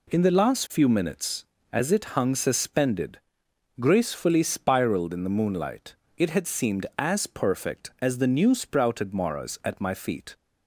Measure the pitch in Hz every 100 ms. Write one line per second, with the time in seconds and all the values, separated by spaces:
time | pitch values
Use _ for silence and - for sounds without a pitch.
0 | _ 165 180 180 220 269 - - 135 107
1 | 85 65 - - _ _ _ 117 131 214
2 | - 143 127 131 - 123 - - 139 92
3 | 76 - _ _ _ _ _ - 123 214
4 | 233 - 170 165 156 - - 131 123 95
5 | 85 87 92 101 107 92 71 53 - -
6 | _ _ 165 190 175 - 117 98 - -
7 | 147 202 - - 107 90 - - - _
8 | 127 123 131 131 220 254 - 147 120 -
9 | 98 98 87 73 60 - - - 95 95
10 | - 76 - - _ _